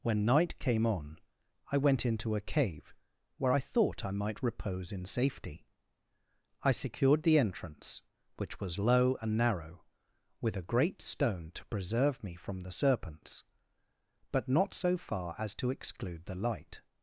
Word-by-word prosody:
When 105 -3 +1
night 150 +9 +4
came 115 -4 +1
on, 80 -9 -2 0.5
I 140 - +3
went 135 -2 +4
into 110 -2 0
a 105 - -1
cave, 105 - -2 0.4
where 130 -1 +2
I 140 - +4
thought 220 - 0
I 95 - -3
might 100 +2 -3
repose 95 -6 -3
in 90 -2 -6
safety. 125 - -1 1.0
I - - +5
secured 145 +3 +3
the 160 -2 +6
entrance, 90 - -1 0.3
which - - -5
was 90 -1 -2
low 125 +4 +4
and 110 -1 -1
narrow, 90 -8 0 0.6
with 115 -2 -1
a 95 - -4
great 125 - +1
stone 95 - 0
to - - -4
preserve 115 +7 0
me 90 -4 -7
from 95 +2 -8
the 90 0 -9
serpents; 95 - 0 0.9
but - - 0
not 165 +10 +3
so 180 0 +3
far 90 - -5
as 110 -2 -1
to 125 - -1
exclude 85 -9 -4
the 95 - -6
light. 115 +4 -4
110 Hz, 160 wpm, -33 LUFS, 95-130 Hz, 1.0 s, the